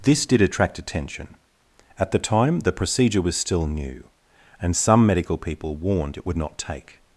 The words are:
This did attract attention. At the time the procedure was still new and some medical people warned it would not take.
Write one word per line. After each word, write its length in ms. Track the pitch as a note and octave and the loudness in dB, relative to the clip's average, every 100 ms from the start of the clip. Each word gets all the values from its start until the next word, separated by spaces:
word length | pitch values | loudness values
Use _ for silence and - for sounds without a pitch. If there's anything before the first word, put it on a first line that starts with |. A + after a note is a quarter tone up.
This 220 | C3+ D3 | 4 2
did 160 | - B2 | 2 4
attract 380 | F#2 - F2+ - | 4 2 -2 -2
attention. 560 | - E2+ C#2+ - - - _ _ _ _ _ - | -8 -8 -8 -12 -16 -20 _ _ _ _ _ -6
At 120 | - | -2
the 80 | G#2 | -2
time 420 | - A2 C3 E3+ | 2 2 2 2
the 100 | F2+ | -2
procedure 500 | - F#2+ - B2 G#2 | -2 -4 2 2 2
was 160 | F2 E2 | 0 -2
still 300 | - F2 D#2 | -2 -2 0
new 420 | D2+ C#2 C2 - _ _ _ _ _ | -4 -6 -10 -18 _ _ _ _ _
and 160 | F2 | -4
some 300 | F2 - A2+ | 0 4 6
medical 320 | A2 F2+ E2+ D#2+ | 6 4 0 -6
people 380 | - D2+ D#2+ | -6 -8 -8
warned 420 | D2+ F2+ F#2+ D2 C#2 | -4 -2 -2 -2 -6
it 80 | |
would 140 | F2+ E2+ | -4 -4
not 220 | D2+ - | -4 -8
take. 420 | - C#2+ - - _ | -10 -12 -14 -20 _